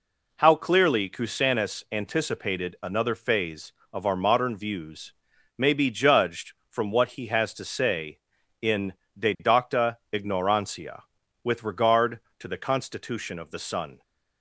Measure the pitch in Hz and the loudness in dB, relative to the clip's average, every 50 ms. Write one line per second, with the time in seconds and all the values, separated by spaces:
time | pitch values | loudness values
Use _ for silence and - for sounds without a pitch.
0 | _ _ _ _ _ _ _ - 151 160 160 156 - - 175 185 185 165 131 110 | _ _ _ _ _ _ _ 6 6 6 6 6 2 2 4 6 6 6 4 2
1 | 98 90 - - 120 104 - - 139 131 127 117 104 95 - - - _ 113 107 | 0 -2 -4 -6 -6 -6 0 0 2 2 2 2 0 -2 -4 -10 -10 _ -4 -4
2 | 101 - - 160 156 - - - - 107 95 90 90 87 87 _ - 92 95 110 | -4 -2 -2 -4 -2 -2 -6 -4 -2 -4 -2 -2 -4 -6 -6 _ -10 -4 -2 -2
3 | 117 120 113 - _ - 113 104 90 82 78 76 - - _ _ _ _ - 98 | 0 0 -2 -4 _ 0 0 0 0 -4 -8 -12 -16 -20 _ _ _ _ -10 -2
4 | 90 101 95 92 92 101 117 123 127 123 113 92 104 107 104 90 78 78 78 - | -2 0 0 2 4 4 4 4 2 -2 -4 -6 -6 -6 -6 -6 -8 -12 -14 -16
5 | - - _ _ _ _ _ _ _ _ _ - 127 147 151 139 143 127 107 101 | -18 -18 _ _ _ _ _ _ _ _ _ 0 2 2 2 2 0 -2 -2 4
6 | 127 147 139 113 95 85 85 - - - - _ _ _ _ - 107 101 104 120 | 4 6 6 6 4 2 -4 -12 -14 -16 -20 _ _ _ _ -4 -4 0 2 2
7 | 123 - - - 123 104 117 113 110 101 - - 95 - - - 131 117 92 82 | 0 0 -2 -12 -8 -2 0 0 0 -2 -4 -12 -12 -10 -4 -2 0 0 0 -2
8 | 78 78 80 _ _ _ _ _ _ _ _ _ - 110 110 101 98 95 92 _ | -6 -10 -14 _ _ _ _ _ _ _ _ _ -2 -2 0 0 -2 -6 -8 _
9 | _ _ _ 101 107 110 98 - - 113 113 123 123 _ - 123 117 117 113 _ | _ _ _ -2 -2 -2 -2 0 2 4 4 4 2 _ 0 0 0 0 -2 _
10 | _ _ - 104 98 104 98 92 90 98 107 104 98 - - - 80 65 - - | _ _ -8 -6 -4 -2 -2 0 2 2 2 2 0 -4 -10 -12 -12 -14 -14 -16
11 | _ _ _ _ _ _ _ _ _ 120 117 - - 107 90 90 117 113 113 117 | _ _ _ _ _ _ _ _ _ -4 -4 -2 -4 -8 -2 2 4 4 6 4
12 | 117 117 120 113 _ _ _ _ - 92 90 90 - - 135 131 - - - 95 | 4 0 -2 -10 _ _ _ _ -10 -10 -10 -8 -4 -2 -2 -2 -4 -8 -12 -12
13 | - - 120 107 - - 95 85 80 78 - 82 - - - 92 80 71 65 _ | -8 -8 -8 -8 -6 -10 -10 -10 -10 _ -12 -12 -8 -6 -6 -6 -6 -6 -12 _
14 | _ _ _ _ _ _ _ _ | _ _ _ _ _ _ _ _